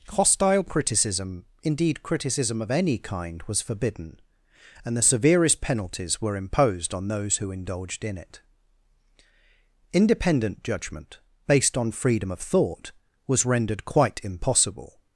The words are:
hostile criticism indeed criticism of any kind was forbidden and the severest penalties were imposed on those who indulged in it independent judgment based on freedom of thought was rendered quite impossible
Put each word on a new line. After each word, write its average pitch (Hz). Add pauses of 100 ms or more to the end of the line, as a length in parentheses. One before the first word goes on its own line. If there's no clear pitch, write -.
hostile 196
criticism 98 (180)
indeed 156
criticism 123
of 107
any 151
kind 85
was -
forbidden 101 (640)
and 117
the 120
severest 151
penalties 92
were 104
imposed 95
on 95
those 104
who 98
indulged 92
in 104
it - (1500)
independent 170
judgment 82 (280)
based 139
on 113
freedom 107
of 87
thought 127 (360)
was 127
rendered 113
quite -
impossible - (140)